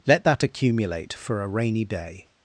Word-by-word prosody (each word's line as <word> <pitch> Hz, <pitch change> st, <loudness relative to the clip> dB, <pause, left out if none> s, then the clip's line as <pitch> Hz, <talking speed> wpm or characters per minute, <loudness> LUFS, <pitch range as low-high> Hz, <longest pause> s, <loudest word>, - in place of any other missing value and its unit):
Let 145 Hz, +4 st, +6 dB
that 150 Hz, -3 st, +4 dB
accumulate 115 Hz, -, 0 dB
for 105 Hz, -3 st, -4 dB
a 100 Hz, -, -4 dB
rainy 110 Hz, +2 st, 0 dB
day." 85 Hz, -5 st, -9 dB
110 Hz, 170 wpm, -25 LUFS, 100-130 Hz, -, Let